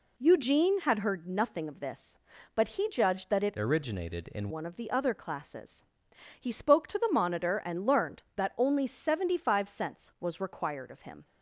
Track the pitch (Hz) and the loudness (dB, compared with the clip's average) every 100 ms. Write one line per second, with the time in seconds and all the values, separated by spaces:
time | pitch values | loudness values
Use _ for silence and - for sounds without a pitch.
0 | _ _ 269 349 233 285 359 392 294 214 | _ _ 4 6 6 4 4 2 2 2
1 | 202 190 170 190 233 180 156 139 135 - | 0 -2 -4 -2 -2 -4 -8 -6 -8 -8
2 | - - _ - - - 220 - 427 - | -12 -12 _ -20 -6 0 0 0 -2 2
3 | 196 190 - 202 202 208 107 156 139 98 | 2 2 0 0 0 -2 0 0 0 -4
4 | 85 85 82 - 101 156 165 175 233 254 | -4 -6 -6 -6 -6 -6 -8 -8 -2 0
5 | 262 220 - 143 147 117 107 - _ _ | 0 -4 -6 -8 -8 -14 -14 -16 _ _
6 | _ - - - 247 226 - 294 - 415 | _ -20 -20 -10 -2 0 6 6 6 -2
7 | 453 269 175 170 175 202 - 170 208 269 | 2 2 2 0 0 0 -2 -2 2 2
8 | 156 - _ - 196 - 262 285 269 - | 0 -8 _ -4 -4 0 2 2 0 -2
9 | - 320 370 349 - 202 196 - 165 - | -2 0 0 0 2 0 0 -4 -4 -6
10 | - _ 175 160 190 - 160 143 127 143 | -16 _ -8 -4 -8 -4 -6 -6 -10 -14
11 | - 147 151 _ | -16 -16 -20 _